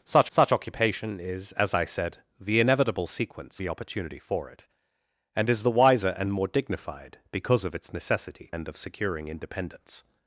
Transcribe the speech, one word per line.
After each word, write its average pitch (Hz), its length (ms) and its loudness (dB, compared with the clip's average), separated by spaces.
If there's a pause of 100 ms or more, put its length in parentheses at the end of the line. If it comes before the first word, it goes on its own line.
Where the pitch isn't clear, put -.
Such - 280 4
such - 260 4
occupation 110 680 0
is, 92 320 -6
as 101 220 0
I 85 100 2
said, 85 340 -4 (200)
the 107 220 2
inevitable 117 460 4
sequence - 540 -8
the 92 120 -4
opportunity 82 500 -6
for 73 320 -6
it, - 140 -20 (720)
and 110 140 2
is 104 120 2
the 120 80 4
wiser 113 460 6
and 98 160 -2
more 95 160 0
dignified 73 720 -4 (120)
because 104 340 2
of 82 100 -4
its - 180 -10
necessity - 600 -4
end 82 180 -6
of 78 80 -12
securing 85 520 -6
independence. 80 760 -10 (220)